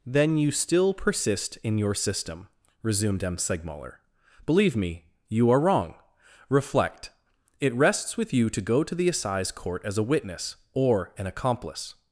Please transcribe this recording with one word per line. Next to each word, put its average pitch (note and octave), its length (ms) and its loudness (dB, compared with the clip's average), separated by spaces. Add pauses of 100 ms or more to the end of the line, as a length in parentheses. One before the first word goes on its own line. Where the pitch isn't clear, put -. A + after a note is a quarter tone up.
"Then D3 320 4
you D3 140 4
still F#3 440 2
persist - 640 -2
in A2 200 -2
your G#2 160 0
system," F#2 540 -6 (340)
resumed G2+ 420 0
M. F2+ 140 -4
Segmuller. D#2 640 -6 (480)
"Believe F3 280 4
me, F2 340 -4 (180)
you A#2 220 4
are B2+ 80 6
wrong. D3 380 0 (520)
Reflect C3 640 0 (480)
it C3 160 0
rests D3+ 420 2
with A3 160 -2
you A#2 160 4
to - 120 -2
go A2+ 240 2
to F3 100 -6
the F3 140 0
Assize G2 420 -2
Court - 340 -8
as G#2 140 -4
a A2 60 0
witness, A2 500 -4 (180)
or B2 460 0
an G2+ 80 -6
accomplice." - 680 -6 (160)